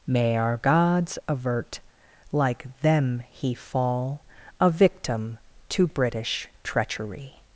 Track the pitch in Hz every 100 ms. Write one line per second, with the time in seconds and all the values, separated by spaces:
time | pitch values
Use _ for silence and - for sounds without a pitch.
0 | - 127 117 113 113 120 135 165 175 180
1 | 175 - - 139 127 120 - - - _
2 | _ _ - 147 131 120 127 - 156 156
3 | 131 123 - - 135 120 - 135 127 123
4 | 131 143 - - - - 180 165 190 -
5 | - 113 110 113 - - - - 175 -
6 | 123 113 107 - - _ - 123 107 -
7 | 107 101 135 - _